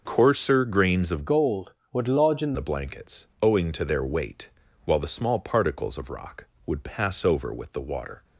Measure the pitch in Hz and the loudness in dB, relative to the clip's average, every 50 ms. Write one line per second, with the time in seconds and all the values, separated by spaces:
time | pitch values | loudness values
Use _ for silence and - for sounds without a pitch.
0 | _ - - - 117 135 - - - - 139 131 127 117 95 98 95 92 90 92 | _ 0 4 6 6 6 6 4 2 4 4 2 2 2 4 4 4 4 4 2
1 | 90 82 87 76 73 - 147 151 151 131 107 95 87 - _ _ _ _ - 123 | 2 0 -2 -4 0 0 2 2 2 0 -2 -4 -8 -12 _ _ _ _ -4 -4
2 | 120 120 131 143 147 156 156 147 156 147 135 - 67 - 76 71 71 67 - - | 0 2 4 4 4 4 4 0 -2 -2 -2 -4 -2 -4 -4 -4 -4 -8 -10 -14
3 | - - - - - _ _ _ 107 110 110 98 87 82 76 - - 71 76 69 | -10 -10 -10 -10 -10 _ _ _ 2 4 4 4 0 0 -2 -4 -2 -2 0 -2
4 | 67 67 73 82 65 52 - - - - _ _ _ _ _ _ _ - 78 76 | -2 -2 -2 -4 -4 -4 -10 -14 -16 -16 _ _ _ _ _ _ _ 0 0 2
5 | 71 73 - - 113 117 120 104 - - - 117 98 80 69 - 62 52 - - | 2 -2 -4 -2 0 0 -2 -2 -2 0 0 2 2 0 -2 -4 -6 -6 -6 -8
6 | 60 - 62 - - - - - - _ _ _ _ - 80 69 - - - - | -10 -10 -10 -12 -12 -16 -18 -20 -20 _ _ _ _ -6 -6 -6 -6 -10 -6 -4
7 | 104 98 95 - - 92 80 69 - 60 57 60 57 - - 65 67 71 71 65 | -2 -2 -2 2 2 2 2 2 -2 -6 -8 -8 -12 -8 -10 -10 -6 -6 -6 -8
8 | - - 50 - _ _ _ | -8 -10 -16 -18 _ _ _